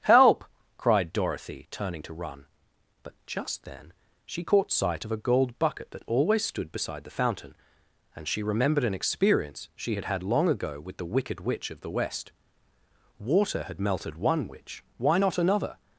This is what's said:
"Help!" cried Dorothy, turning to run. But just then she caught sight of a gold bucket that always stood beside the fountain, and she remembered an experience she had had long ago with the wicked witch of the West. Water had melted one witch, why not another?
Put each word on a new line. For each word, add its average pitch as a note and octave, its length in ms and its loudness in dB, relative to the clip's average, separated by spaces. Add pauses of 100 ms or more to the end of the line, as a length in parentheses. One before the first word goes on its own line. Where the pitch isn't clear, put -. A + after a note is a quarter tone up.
"Help!" A#3+ 400 8 (320)
cried G2 360 2
Dorothy, D#2+ 560 -2
turning F2+ 340 -6
to - 100 -12
run. D2 320 -8 (580)
But - 100 -14 (140)
just - 380 -8
then C#2 280 -14 (320)
she - 180 -8
caught G3 280 2
sight F2 340 0
of G#2+ 60 -6
a A2 120 -4
gold B2+ 360 2
bucket - 320 -4
that - 160 -12
always F3 360 2
stood F2+ 280 -6
beside D2 320 -4
the - 140 -12
fountain, A2 360 -2 (640)
and D#2+ 120 -8
she - 140 -4
remembered B2 420 2
an G2+ 120 0
experience F#2+ 800 0
she A2+ 200 -4
had G2 100 -6
had F#2 180 -2
long B2+ 260 2
ago D#2+ 320 -2
with F2 160 -10
the F2+ 80 -4
wicked F#2 360 -2
witch A2 280 -4
of D#2 120 -12
the E2+ 80 -6
West. G2 420 -4 (880)
Water B2+ 440 0
had E2 160 -8
melted F#2+ 360 -2
one A#2 320 0
witch, - 360 -16 (140)
why D3+ 220 2
not G3 200 2
another? F3+ 400 0 (220)